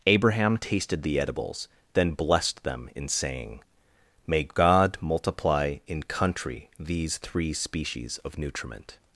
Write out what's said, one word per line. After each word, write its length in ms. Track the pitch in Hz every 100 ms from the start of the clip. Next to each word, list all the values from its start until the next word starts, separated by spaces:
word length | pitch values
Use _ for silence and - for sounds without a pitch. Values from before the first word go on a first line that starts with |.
| -
Abraham 500 | 104 113 110 107 113
tasted 460 | - 101 - 85
the 160 | 76 69
edibles, 480 | 69 65 50 - - _ _
then 180 | - 87
blessed 520 | 76 78 85 - -
them 260 | - 62 60
in 120 | - 71
saying: 540 | - 69 64 53 55 _ _ _ _ _ _
"May 180 | - 80
God 540 | 73 - 87 92 95 -
multiply 760 | 78 82 - - 85 73 73 71 -
in 160 | 80
country 680 | - - 92 85 67 62 - -
these 380 | 80 85 80 -
three 360 | - 87 80
species 640 | 76 - 82 73 64 58 -
of 120 | - -
nutriment." 600 | 73 - 62 52 - - _